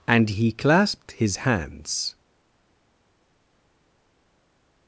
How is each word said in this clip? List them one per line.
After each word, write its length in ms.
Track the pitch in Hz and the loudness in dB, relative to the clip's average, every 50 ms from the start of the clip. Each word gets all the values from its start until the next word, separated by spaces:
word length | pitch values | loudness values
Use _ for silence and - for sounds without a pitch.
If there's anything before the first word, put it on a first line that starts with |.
| _ | _
And 220 | - 120 117 113 107 | 2 4 4 4 2
he 220 | 101 101 113 113 | 0 0 0 -2
clasped 600 | 110 - - 139 156 180 208 202 - _ _ - | -2 0 2 2 4 4 2 0 -4 _ _ -20
his 360 | - - 117 104 92 - - | -4 -2 -2 -2 -2 -2 -2
hands. 680 | 135 120 92 76 71 - - - - - - - - - _ _ _ _ _ _ _ _ _ _ _ _ _ _ _ _ _ _ _ _ _ _ _ _ _ _ _ _ _ _ _ _ _ _ _ _ _ _ _ _ _ _ _ _ _ _ _ _ _ _ _ _ _ _ | -2 0 -2 -4 -8 -14 -16 -12 -10 -10 -8 -8 -10 -12 _ _ _ _ _ _ _ _ _ _ _ _ _ _ _ _ _ _ _ _ _ _ _ _ _ _ _ _ _ _ _ _ _ _ _ _ _ _ _ _ _ _ _ _ _ _ _ _ _ _ _ _ _ _